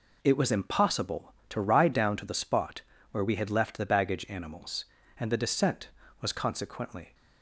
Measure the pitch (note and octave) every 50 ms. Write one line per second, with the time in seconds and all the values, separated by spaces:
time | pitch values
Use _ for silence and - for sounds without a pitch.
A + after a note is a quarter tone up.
0 | _ _ - _ _ C#3+ C#3 C#3 C3+ - B2 G2+ F#2+ - - - G#3 G3 - -
1 | - F#2 E2 D#2 - - - - _ _ - A2 G2+ G2+ A2 C#3 E3+ E3 B2 B2
2 | A2 G#2 G#2 - - F#2+ G2 - - _ - A2 D#2+ - - - - _ - -
3 | - _ - G#2+ G2 G#2+ G#2+ F#2 G#2+ G2+ G#2 A2 A2 - - - G#2 G2+ G#2 G2+
4 | G2 F#2+ F#2+ E2+ - - G2+ F2+ E2 D#2+ D#2 F2 - - - - - _ _ _
5 | _ - - - B2+ G#2+ A#2 A2 A#2+ - - - G#3 F3 - - - - - -
6 | - - - _ - G#2 - - - A#2+ - - G2+ - - - A#2 - - F2+
7 | E2 - _ _ _ _ _ _